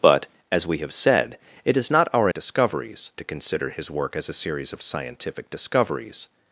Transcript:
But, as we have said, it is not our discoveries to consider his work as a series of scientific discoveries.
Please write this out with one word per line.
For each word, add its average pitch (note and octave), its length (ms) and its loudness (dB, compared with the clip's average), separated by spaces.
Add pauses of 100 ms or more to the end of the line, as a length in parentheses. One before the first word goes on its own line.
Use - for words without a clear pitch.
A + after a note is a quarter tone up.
But, C#2+ 260 6 (240)
as E2+ 160 2
we E2 120 -2
have D2 120 -6
said, A#2 460 2 (260)
it C3 140 2
is B2+ 140 -2
not D#3 220 4
our A2 200 4
discoveries - 840 -2
to C#3+ 60 -12
consider D2 460 -4
his D2+ 200 -8
work D2 260 -4
as D2+ 120 -4
a D#2+ 60 -4
series D2 400 -4
of - 80 -12
scientific - 680 -6
discoveries. - 760 -2 (240)